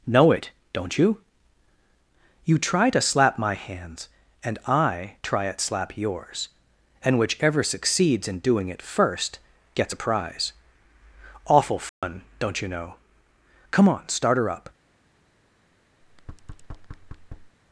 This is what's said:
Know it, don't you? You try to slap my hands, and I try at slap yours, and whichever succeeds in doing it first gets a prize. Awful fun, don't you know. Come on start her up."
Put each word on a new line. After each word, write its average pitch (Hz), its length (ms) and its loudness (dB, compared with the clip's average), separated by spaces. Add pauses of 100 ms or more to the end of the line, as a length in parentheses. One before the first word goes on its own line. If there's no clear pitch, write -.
Know 131 260 8
it, - 200 0 (220)
don't 90 240 -4
you? 208 220 4 (1200)
You 160 140 4
try 196 320 2
to 147 120 2
slap 135 360 4
my 107 160 0
hands, 87 560 -12 (340)
and 110 240 -6
I 110 560 0
try 101 220 -2
at 95 160 -4
slap - 360 -4
yours, 101 520 -6 (540)
and 131 140 2
whichever 147 460 0
succeeds 131 640 0
in 95 120 -6
doing 107 280 2
it 90 140 -10
first - 580 -2 (360)
gets - 180 -2
a - 60 -8
prize. - 560 -4 (920)
Awful 135 320 2
fun, 90 440 -10 (160)
don't 107 240 -4
you 98 60 -6
know. 87 260 -8 (760)
Come 196 180 6
on - 200 -2
start 127 280 0
her 113 120 0
up." 85 180 -8 (3000)